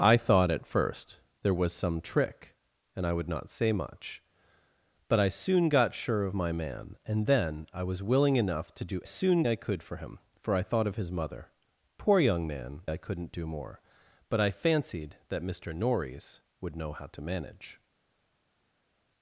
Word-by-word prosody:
"I 110 +3 +10
thought, 95 -6 +5
at 80 -3 -1
first, - - -2 0.2
there 100 - +4
was 90 -1 +1
some 85 -1 -1
trick, - - -2 0.4
and 95 - -2
I 85 - +1
would 85 -1 -2
not 80 -6 -5
say 115 -1 +2
much; 100 -3 -6 0.8
but 115 - +4
I 100 - +5
soon 175 - +3
got 135 -6 +5
sure 105 -4 -1
of 100 0 -3
my 85 -4 -1
man, 80 -6 -7
and 110 0 -1
then 80 - +2
I 90 0 -5
was 90 +1 -3
willing 135 +6 +4
enough 90 -7 -1
to - - -7
do 90 0 -5
soon 180 -3 +3
I 115 - +3
could - - -4
for - - -9
him, - - -12 0.2
for - - -2
I 95 - +3
thought 110 0 +1
of 105 +1 -3
his 95 -6 -4
mother, 80 -4 -6 0.5
poor 200 -3 +5
young 85 - +3
man. 70 +1 -8
I 80 0 -3
couldn't 85 -5 -7
do 85 -2 -6
more; 75 -4 -8 0.5
but 115 - +1
I 105 -1 +4
fancied 100 - 0
that - - -4
Mister 90 -2 -6
Norries 110 - -2 0.2
would 85 -3 -7
know 80 -2 -6
how - - -11
to - - -13
manage." 85 -1 -7
90 Hz, 185 wpm, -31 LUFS, 85-110 Hz, 0.8 s, I